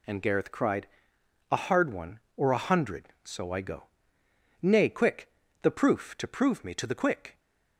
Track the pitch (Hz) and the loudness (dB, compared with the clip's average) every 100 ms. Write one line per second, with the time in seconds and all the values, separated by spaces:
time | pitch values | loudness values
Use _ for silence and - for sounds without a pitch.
0 | - 101 107 101 - - 117 101 - _ | -6 -4 -2 -2 -4 -4 -2 -2 -6 _
1 | _ _ _ _ _ 139 - 180 165 95 | _ _ _ _ _ -2 2 2 2 -4
2 | 82 107 _ - 135 123 - 180 123 82 | -12 -16 _ -2 2 2 2 2 2 -6
3 | - _ - - 90 95 92 73 - _ | -12 _ -14 -10 -4 -4 -6 -10 -12 _
4 | _ _ _ _ _ _ 175 214 139 - | _ _ _ _ _ _ 4 4 4 2
5 | 226 - - _ _ _ 160 - 277 160 | 0 0 -20 _ _ _ 0 4 4 4
6 | - - - - 269 202 92 87 117 127 | -2 -10 -10 0 0 0 -6 -8 -6 -2
7 | 285 - - _ _ _ _ | -2 -2 -10 _ _ _ _